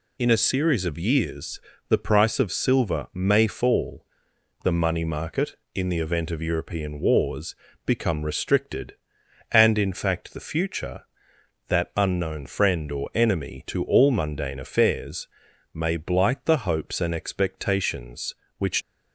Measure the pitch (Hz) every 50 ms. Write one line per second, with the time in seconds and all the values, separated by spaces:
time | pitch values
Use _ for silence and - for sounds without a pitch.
0 | _ _ _ _ 120 120 117 107 - - - 135 151 165 143 95 92 87 73 80
1 | 85 110 139 139 92 73 69 71 73 - - - _ - - _ _ _ 110 -
2 | - - 107 104 107 113 - - 117 90 - - - - 131 135 120 98 85 76
3 | 62 - _ 90 92 98 101 107 113 104 - - - 127 120 87 69 67 71 -
4 | _ _ _ _ _ _ _ _ _ _ _ _ _ 90 85 85 82 82 82 82
5 | 82 82 80 76 80 78 - - 147 - - _ _ _ _ 95 92 90 90 82
6 | 80 80 85 85 82 78 85 80 82 80 82 80 - - 90 80 76 76 76 73
7 | 80 110 127 107 78 69 69 71 - - - _ - - _ _ _ - 123 -
8 | - 95 80 76 76 76 - - - - 139 135 - _ - 67 65 64 - _
9 | _ _ _ _ _ _ _ _ _ _ - 113 110 113 110 107 101 98 90 -
10 | - 98 90 - _ - - - - - - 165 190 185 - - - 64 64 -
11 | - _ _ _ _ _ _ _ _ _ _ _ _ _ 90 87 85 _ _ 104
12 | 101 95 92 87 87 80 78 76 69 - - - 104 98 92 82 78 71 71 69
13 | 69 - _ 113 117 113 98 80 69 69 65 65 - - - 92 82 - 95 110
14 | 135 143 131 95 78 76 76 73 73 67 67 67 65 - - 120 117 104 78 67
15 | 64 71 80 - - _ _ _ _ _ _ _ _ _ _ 80 80 82 85 80
16 | 80 - 90 92 95 107 135 - _ - 160 139 - 92 82 80 - _ - -
17 | 90 85 85 80 - - - - 98 92 _ _ - 101 98 98 - - - 71
18 | 60 60 60 - - - - _ _ _ _ _ 98 95 - - - _ _ _
19 | _ _